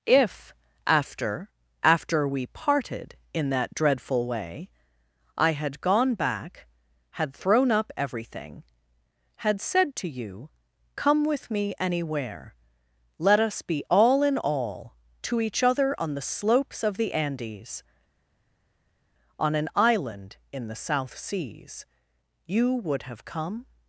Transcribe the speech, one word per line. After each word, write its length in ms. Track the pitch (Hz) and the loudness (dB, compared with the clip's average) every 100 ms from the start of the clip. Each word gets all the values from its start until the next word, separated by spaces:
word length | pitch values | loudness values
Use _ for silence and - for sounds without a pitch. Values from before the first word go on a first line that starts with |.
If 480 | - 269 226 - - - _ _ - | 6 6 6 -2 -20 -20 _ _ 2
after 640 | 156 139 - 113 113 202 _ _ _ | 2 2 -4 -2 -2 -6 _ _ _
after 440 | 151 165 - 160 143 | 4 4 2 0 0
we 200 | 135 123 | -2 -6
parted 680 | - - 285 - 101 - - _ | -4 2 2 0 -8 -8 -18 _
in 160 | 160 139 | -2 0
that 240 | 135 120 | 0 -2
dreadful 520 | - 151 135 - 127 120 | 2 2 2 0 -2 0
way, 420 | 117 85 98 185 _ _ _ _ _ _ - | -4 -6 -10 -12 _ _ _ _ _ _ 0
I 140 | 160 | 2
had 300 | 147 151 139 | 2 -4 -2
gone 340 | 180 208 262 | 2 2 2
back, 520 | 220 139 107 135 - - _ _ _ _ | 0 -2 -2 -8 -14 -20 _ _ _ _
had 240 | - 151 | -6 -6
thrown 360 | - 185 226 262 | -2 2 4 4
up 200 | 214 220 - | 2 -2 -6
everything, 680 | 139 120 113 - 76 - - _ _ _ _ _ _ _ | -4 -6 -8 -12 -12 -16 -20 _ _ _ _ _ _ _
had 240 | 214 202 | -2 -2
said 340 | - 370 320 - | 0 2 0 -2
to 120 | 175 | -6
you, 400 | 123 110 95 143 _ _ _ _ - | -6 -8 -8 -14 _ _ _ _ -2
"Come 300 | 285 302 302 | 2 2 2
with 240 | 302 - | -2 -2
me 240 | 214 202 - | -2 -2 -2
ANYWHERE, 760 | 185 175 165 151 123 85 65 _ _ _ _ _ _ _ | -2 -2 -2 -2 -4 -8 -14 _ _ _ _ _ _ _
let 220 | 170 208 | 4 4
us 200 | 220 - | 4 -2
be 240 | - 151 - | -4 -4 2
all 320 | 185 233 277 | 6 6 6
in 160 | 285 269 | 2 2
all 580 | - 147 113 98 - _ _ _ | 0 0 -2 -6 -14 _ _ _
to 200 | - 233 | -2 0
each 200 | 220 - | 0 2
other 320 | 247 254 269 - | 2 4 0 0
on 140 | 160 | -4
the 100 | 139 | -4
slopes 580 | - - 208 247 277 - | -6 -4 2 2 2 -2
of 140 | 214 196 | -2 0
the 160 | 226 | -2
Andes, 680 | 156 147 135 113 104 110 - _ _ _ _ _ _ _ _ _ _ _ _ _ _ _ - | 0 -2 -4 -6 -8 -12 -16 _ _ _ _ _ _ _ _ _ _ _ _ _ _ _ -2
on 160 | 151 156 | 0 0
an 120 | 156 | 0
island 640 | - 226 226 127 101 95 - _ | 2 2 2 -2 -8 -14 -18 _
in 160 | 135 113 | -10 -8
the 80 | 110 | -8
South 420 | - 147 131 - | -2 -2 -2 -10
Seas 680 | - 196 131 104 - - - _ _ _ _ _ - | -6 -6 -6 -10 -18 -18 -20 _ _ _ _ _ -2
you 260 | 202 247 | 0 2
would 300 | 254 185 139 | 0 -2 -4
have 200 | 131 120 | -4 -14
come?"' 420 | - 170 160 220 254 _ | -10 -6 -6 -6 -12 _